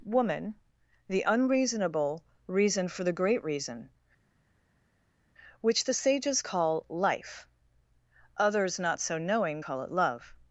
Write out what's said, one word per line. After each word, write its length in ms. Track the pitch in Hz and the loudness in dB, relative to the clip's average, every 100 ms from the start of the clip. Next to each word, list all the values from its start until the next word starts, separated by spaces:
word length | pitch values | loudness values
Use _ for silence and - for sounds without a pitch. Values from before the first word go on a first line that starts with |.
Woman, 520 | - 240 226 151 185 214 _ _ _ _ - | 0 0 2 -2 -6 -12 _ _ _ _ -2
the 120 | 190 | 0
unreasonable 1040 | - 226 254 262 262 226 180 160 143 160 _ _ - | 2 2 4 2 2 0 0 0 -2 -4 _ _ -4
Reason 400 | 185 202 196 180 | 2 2 2 -2
for 160 | - | -2
the 100 | 180 | -2
Great 300 | 170 185 247 | 0 0 0
Reason, 480 | 156 143 139 117 117 _ _ _ _ _ _ _ _ _ _ _ _ _ _ _ - _ | -2 -4 -6 -10 -14 _ _ _ _ _ _ _ _ _ _ _ _ _ _ _ -20 _
which 240 | 226 233 | 0 2
the 100 | - | 0
sages 480 | 247 269 277 285 269 | 0 2 2 0 -2
call 460 | - 185 160 160 - | -2 0 2 0 -4
Life, 580 | 160 190 127 - - - _ _ _ _ _ _ _ - - | 0 0 0 -6 -18 -20 _ _ _ _ _ _ _ -14 0
Others 400 | 208 208 185 180 | 2 2 0 0
not 200 | 175 147 | -2 -2
so 200 | - 160 | -4 -4
knowing 420 | 170 226 175 151 | 0 0 0 -4
call 240 | 143 135 | -6 -6
it 100 | 131 | -4
Love. 460 | 180 165 120 - - - | 0 0 0 -12 -20 -20